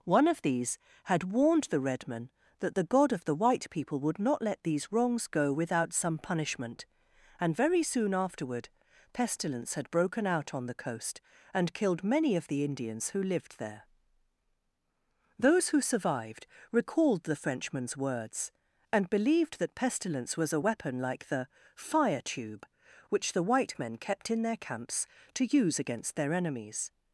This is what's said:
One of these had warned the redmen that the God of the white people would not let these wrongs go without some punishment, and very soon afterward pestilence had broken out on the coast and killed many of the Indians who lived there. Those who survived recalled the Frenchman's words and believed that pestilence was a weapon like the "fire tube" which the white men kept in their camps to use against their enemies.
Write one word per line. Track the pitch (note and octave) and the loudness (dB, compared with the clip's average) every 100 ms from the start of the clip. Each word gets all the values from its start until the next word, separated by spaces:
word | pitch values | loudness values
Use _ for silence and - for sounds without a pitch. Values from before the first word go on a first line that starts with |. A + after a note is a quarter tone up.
One | - G3 D#4 | 4 6 6
of | D#4+ | 2
these | D3+ B2 B2 - _ - | 0 0 -2 -6 _ -18
had | - F3 F#3 | 0 0 2
warned | A3 D4 E4 | 4 4 4
the | - D3+ | 2 -2
redmen | C3+ B2+ - A#2 B2 _ _ _ | 0 -4 -6 -8 -10 _ _ _
that | F#3 | -2
the | - | -2
God | E3 C4 C#4+ | 2 4 4
of | G3+ | 2
the | - | -2
white | D3+ A3+ B3 - | 2 2 2 -2
people | E3+ C3+ C#3+ | -6 -4 -2
would | D3 E3 | -2 0
not | F#3+ - | 0 0
let | G#3+ - | -2 -2
these | E3+ D3 - | -2 -2 0
wrongs | A3 B3 A#3 - | 0 0 0 -2
go | D#3 C#3+ | 0 2
without | C#3 E3+ E3+ E3 | 0 0 2 2
some | - F3 D#3+ | 0 -2 -4
punishment, | - E3+ D3+ - A#2 - - _ _ _ - - | -2 -2 -2 -4 -8 -10 -18 _ _ _ -20 -2
and | E3+ | 0
very | D#3+ D4 F4+ | 2 4 4
soon | D#4 B3+ G#3 | 2 0 2
afterward | F#3+ F#3 - B2+ A#2+ - _ _ - _ | 0 -2 -4 -6 -6 -8 _ _ -20 _
pestilence | - B3 - D#3+ B2 - | -2 -2 -2 -4 -4 -6
had | - - | -6 -2
broken | E3+ F#3 - | 0 2 0
out | G3 E3 - | 0 0 -2
on | C#3+ | -6
the | B2 | -6
coast | A#2+ - A2+ - - _ - - | -8 -8 -8 -8 -10 _ -20 -6
and | F#3+ F3 | 0 0
killed | - G3+ F3 | 0 0 0
many | F#3+ D4 D#4+ | 0 2 2
of | F3+ - | 0 0
the | C#3+ | -2
Indians | C#3+ C3 A#2 A2 - | -2 -2 -6 -6 -4
who | G3 | -2
lived | F#3+ B2+ - - | 0 -2 -4 -10
there. | A2 G#2+ - _ _ _ _ _ _ _ _ _ _ _ _ _ _ - | -10 -10 -20 _ _ _ _ _ _ _ _ _ _ _ _ _ _ 2
Those | B3 F4+ - | 6 6 4
who | D4+ | 2
survived | - A3 F3+ C3+ A2 - - - - | 2 0 2 0 -4 -14 -18 -20 0
recalled | A#3 - - D#4 F#3 | 0 2 4 4 4
the | D#3+ | 0
Frenchman's | D3 D#3+ B2+ - C#3 B2 C3+ | -2 -2 -4 -4 -6 -6 -4
words | C3+ A#2+ A2 - - _ _ _ _ | -2 -2 -6 -8 -8 _ _ _ _
and | G#3+ F3+ | 0 2
believed | G#3 A3 E4 D#4+ - | 2 4 4 2 -2
that | E3+ | -6
pestilence | - B3 - F#3+ C#3+ A2+ - | -2 -2 -2 -2 -4 -4 -2
was | D#3 | 0
a | D#3 | 2
weapon | F#3+ A3 D3+ B2+ | 0 -2 -4 -4
like | B2+ B2+ - | -4 -4 -4
the | C#3 B2+ _ - - | -4 -4 _ -20 -18
"fire | - D#4 C4 C#3 | -2 2 2 0
tube" | - - A2 G#2+ - _ _ - _ | -4 -8 -8 -10 -16 _ _ -20 _
which | G3+ - | -2 0
the | F#3+ | -2
white | F3 C4 A3 - | 2 2 0 -6
men | A#2+ A2+ | -6 -6
kept | - G3 - | -6 -6 -2
in | A3+ | -2
their | A3+ A3+ | -2 -4
camps | - A2+ A#2 - - - - | -6 -8 -6 -6 -8 -12 -14
to | - B3 | -2 2
use | D4 F#3 C#3 | 4 4 0
against | C3 A#2 - - | -4 -4 -6 -4
their | C#3+ | 0
enemies. | F3 F3 B2+ G#2 - - _ _ | 0 0 -4 -8 -10 -10 _ _